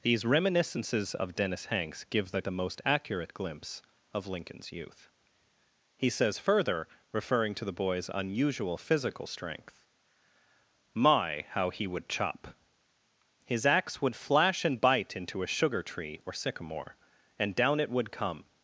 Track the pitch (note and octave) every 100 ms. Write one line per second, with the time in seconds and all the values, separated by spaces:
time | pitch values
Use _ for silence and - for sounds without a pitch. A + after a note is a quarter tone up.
0 | A#2 A#2 A#2 D3 F#3+ F3 - B2 G#2+ A2+
1 | G2 - F#2 F2 G2 F2+ - G2+ E2 -
2 | - A2 F#2 F#2+ F#2+ F#2 F#2 - C3 C#3+
3 | - G2 E2 - F#2 D2+ - - _ _
4 | _ G#2 G2 F2+ E2 - - E2+ D#2 -
5 | - _ _ _ _ _ _ _ _ _
6 | B2+ - A2+ - - G#3 C3+ E2+ D#2 -
7 | _ A2 - B2 A2 G#2 G2+ F2 F#2+ F2+
8 | - G2 F#2+ G#2 D3 C3 F#2+ E2+ - D#3
9 | B2+ - F2 - E2+ D2+ - _ _ _
10 | _ _ _ _ _ _ _ _ _ A2
11 | C#3 C#3 E2+ D2 - G#2 F#2 - G2 F2+
12 | - - F#2+ - - - _ _ _ _
13 | _ _ _ _ - A#2+ C#3 E3 - -
14 | C3+ A#2 - D3 F3+ F3 E3 B2 B2+ C3
15 | F#2+ G2 F2+ F#2+ F2+ - D#3 A2 - -
16 | D#2 D2+ - - C3+ - D#2+ D#2 - -
17 | _ _ _ _ G#2 F#2+ B2+ D3+ D3+ B2
18 | A2 - G2+ D#2 - _